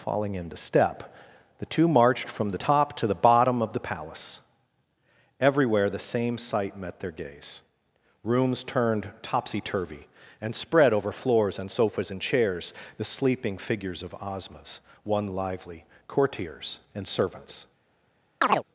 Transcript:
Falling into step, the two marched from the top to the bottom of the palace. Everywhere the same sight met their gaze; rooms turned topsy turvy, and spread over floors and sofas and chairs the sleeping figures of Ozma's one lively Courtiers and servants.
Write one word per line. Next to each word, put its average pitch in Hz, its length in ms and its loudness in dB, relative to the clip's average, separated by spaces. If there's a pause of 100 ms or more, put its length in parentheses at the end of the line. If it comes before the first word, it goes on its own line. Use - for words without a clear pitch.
Falling 104 300 -4
into 87 240 -8
step, - 580 0 (440)
the - 80 -8
two 160 200 2
marched 127 400 4
from 107 220 -4
the 92 80 -4
top 143 440 2
to 117 100 -2
the 98 80 0
bottom 120 480 6
of 104 80 -4
the - 80 -4
palace. - 640 -10 (960)
Everywhere 127 500 4
the 95 80 -4
same 120 400 -2
sight 101 380 -4
met 92 240 -10
their 92 100 -6
gaze; 73 520 -12 (600)
rooms 123 400 2
turned 110 480 0 (140)
topsy - 360 -2
turvy, 80 460 -6 (340)
and 110 140 -6
spread 143 400 4
over 101 160 0
floors 107 480 2
and 95 140 -8
sofas 107 400 0
and 95 100 -8
chairs 101 520 0 (220)
the 110 80 -6
sleeping 120 540 -2
figures 95 460 -4
of 90 160 -12
Ozma's 98 600 -10 (220)
one 104 320 -2
lively 92 500 -6 (220)
Courtiers 104 720 -2 (160)
and 98 140 -8
servants. - 580 -4 (1080)